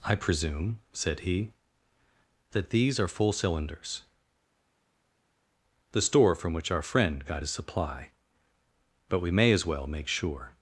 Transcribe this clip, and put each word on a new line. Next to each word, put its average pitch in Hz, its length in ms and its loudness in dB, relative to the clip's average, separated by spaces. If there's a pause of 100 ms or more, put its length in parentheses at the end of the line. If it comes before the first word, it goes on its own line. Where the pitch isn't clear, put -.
"I 107 120 4
presume," 82 640 -2 (100)
said - 300 -4
he, 95 320 -2 (960)
"that 98 200 -4
these 123 280 2
are 98 80 0
full 107 240 0
cylinders; 82 720 -4 (1900)
the 107 100 0
store 110 320 6
from 82 200 -2
which 82 180 -4
our 82 100 0
friend 76 460 0
got 73 160 -6
his 69 120 -6
supply, - 600 -6 (960)
but 92 120 0
we 87 120 0
may 113 220 6
as 92 120 4
well 73 220 -2
make 73 200 -6
sure." 69 440 -6 (100)